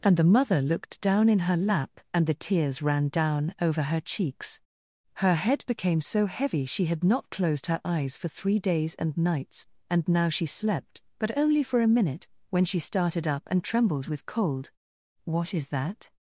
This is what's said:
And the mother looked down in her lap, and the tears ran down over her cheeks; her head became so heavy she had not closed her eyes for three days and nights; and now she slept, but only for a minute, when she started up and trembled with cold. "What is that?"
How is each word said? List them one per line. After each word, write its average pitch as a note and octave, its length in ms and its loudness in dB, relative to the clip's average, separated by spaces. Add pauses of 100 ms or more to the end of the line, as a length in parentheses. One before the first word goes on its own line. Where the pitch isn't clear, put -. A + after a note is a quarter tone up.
And F#3 140 6
the E3 140 6
mother G#3+ 320 4
looked D#3+ 360 -4
down G3+ 300 2
in G#3+ 100 4
her F3 180 0
lap, F3 440 -2 (100)
and E3+ 140 2
the D3+ 80 0
tears D3+ 480 -2
ran D3 280 0
down D3+ 520 -2
over D#3 220 0
her D#3 180 -2
cheeks; - 580 -6 (580)
her F#3 180 4
head G#3 320 -2
became F3 340 0
so G#3 240 0
heavy F3+ 400 -2
she F3 200 -2
had D#3+ 180 -2
not G#3 260 0
closed D#3+ 380 -2
her E3 180 -2
eyes D#3 320 -2
for - 100 -6
three G3 300 -2
days E3 380 -2
and D#3+ 220 -2
nights; E3 500 -2 (220)
and F3 180 2
now E3+ 220 2
she D#3+ 160 -2
slept, - 560 -4 (160)
but A3 180 -4
only D4+ 260 2
for B3 200 0
a A3+ 120 4
minute, F3 340 0 (220)
when F#3 140 2
she F3+ 160 0
started E3+ 480 -2
up D3 200 -2
and F3+ 140 0
trembled F3 460 0
with D3+ 180 -4
cold. C#3 460 -2 (540)
"What E3 280 -2
is D3+ 140 -2
that?" D3 420 -6 (200)